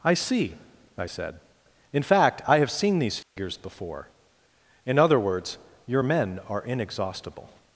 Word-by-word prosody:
"I 170 Hz, +2 st, +5 dB
see," 245 Hz, +8 st, 0 dB, 0.4 s
I -, -, -5 dB
said. -, -, -8 dB, 0.5 s
"In 145 Hz, -1 st, 0 dB
fact, 195 Hz, +6 st, +5 dB
I 150 Hz, +3 st, +7 dB
have 145 Hz, -5 st, +3 dB
seen 200 Hz, +2 st, +2 dB
these 120 Hz, -9 st, -1 dB
figures 95 Hz, -3 st, -9 dB
before. -, -, -12 dB, 0.8 s
In 130 Hz, +3 st, +1 dB
other 155 Hz, -3 st, +7 dB
words, 95 Hz, -4 st, -3 dB, 0.3 s
your 135 Hz, +2 st, +1 dB
men 130 Hz, -, 0 dB
are 100 Hz, -1 st, -4 dB
inexhaustible." 110 Hz, -6 st, -6 dB
130 Hz, 145 wpm, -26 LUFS, 100-155 Hz, 0.8 s, I